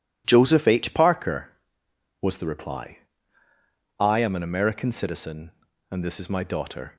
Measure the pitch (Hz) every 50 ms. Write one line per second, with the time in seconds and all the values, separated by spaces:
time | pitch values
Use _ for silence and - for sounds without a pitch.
0 | _ _ _ _ _ - 120 120 127 131 156 156 - - 113 117 - - - -
1 | 160 180 165 - - 90 78 67 - _ _ _ _ _ _ _ _ _ _ _
2 | _ _ _ _ - 95 90 - 90 80 76 - - - 69 64 60 - - _
3 | _ _ _ _ _ _ _ _ _ _ _ _ _ _ _ _ _ _ _ _
4 | 104 104 107 113 117 107 95 90 85 85 87 92 101 107 107 - - 127 120 -
5 | - 82 82 - - 82 78 78 82 82 _ _ _ _ _ _ _ _ 98 92
6 | 87 87 - - 92 - 98 92 92 - 90 80 71 - - - 65 73 -